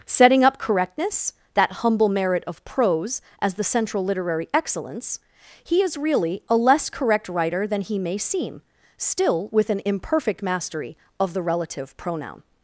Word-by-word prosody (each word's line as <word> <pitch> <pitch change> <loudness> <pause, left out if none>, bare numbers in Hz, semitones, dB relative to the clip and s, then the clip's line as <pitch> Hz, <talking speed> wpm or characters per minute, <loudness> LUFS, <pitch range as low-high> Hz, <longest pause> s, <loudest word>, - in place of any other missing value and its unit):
Setting 255 +1 +7
up 265 +1 +6
correctness, 215 - -1 0.2
that - - +4
humble 220 -2 +3
merit 185 -2 0
of 165 - -10
prose, 215 -1 0 0.2
as 195 -2 -1
the 210 - -2
central 215 -2 0
literary 175 -4 -2
excellence, 310 +2 -2 0.4
he 345 +3 +3
is 370 -6 -1
really 235 - 0
a 230 - +5
less 260 +6 +5
correct 215 -6 0
writer 175 +3 -1
than 210 -1 -2
he 200 +1 -4
may 185 +1 -3
seem, 360 - -3 0.4
still 210 - 0
with 215 -1 +2
an 200 -2 0
imperfect 205 - -1
mastery 175 -4 -4 0.2
of 190 -3 0
the 190 - -2
relative 165 -5 -4
pronoun. 165 -6 -7
200 Hz, 155 wpm, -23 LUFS, 180-240 Hz, 0.4 s, Setting